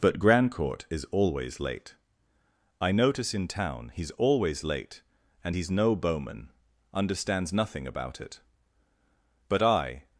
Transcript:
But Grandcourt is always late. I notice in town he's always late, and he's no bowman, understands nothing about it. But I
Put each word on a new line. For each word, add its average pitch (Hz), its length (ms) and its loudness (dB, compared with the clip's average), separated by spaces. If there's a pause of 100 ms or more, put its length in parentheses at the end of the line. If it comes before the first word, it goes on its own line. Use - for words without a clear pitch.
But 92 180 4
Grandcourt 107 720 4
is 78 160 -4
always 71 520 0
late. 65 380 -8 (840)
I 92 120 2
notice 123 420 2
in 95 140 -2
town 67 440 -6
he's 80 200 -8
always 113 500 2
late, 76 400 -4 (400)
and 87 140 -2
he's 87 160 -4
no 107 260 2
bowman, 67 540 -4 (420)
understands 92 640 -2
nothing 98 340 -2
about 64 320 -8
it. - 200 -14 (1080)
But 98 140 2
I 73 440 2 (140)